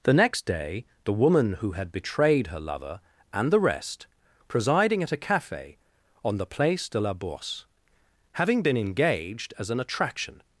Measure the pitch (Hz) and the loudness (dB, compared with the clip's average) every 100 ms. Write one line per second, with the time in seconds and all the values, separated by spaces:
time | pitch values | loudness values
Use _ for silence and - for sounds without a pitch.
0 | - 143 240 - - 85 76 98 - _ | 6 6 4 2 -4 -4 -4 -8 -12 _
1 | - 104 139 175 110 92 107 85 92 95 | -2 4 6 6 2 0 -4 -4 -6 -8
2 | - - 151 147 98 82 78 71 69 87 | -6 2 4 4 0 -8 -8 -8 -8 -12
3 | _ _ _ 98 127 214 175 71 - - | _ _ _ -2 2 4 4 0 -8 -14
4 | - _ _ _ _ 120 110 165 214 208 | -18 _ _ _ _ 0 2 4 4 0
5 | 165 147 - 196 - 73 69 - _ _ | -2 -4 0 -2 -2 -12 -12 -20 _ _
6 | _ _ 113 101 95 - 147 180 - 110 | _ _ -4 -2 -4 0 0 0 -4 -2
7 | 104 92 92 69 - - - _ _ _ | -2 -4 -8 -8 -10 -12 -14 _ _ _
8 | _ _ _ - 180 240 156 123 98 98 | _ _ _ -2 0 2 2 2 0 2
9 | 160 98 85 113 - - 104 120 123 - | 2 2 -4 -10 -12 -10 -4 -4 -4 -4
10 | 185 - - - _ _ | -4 -4 -10 -12 _ _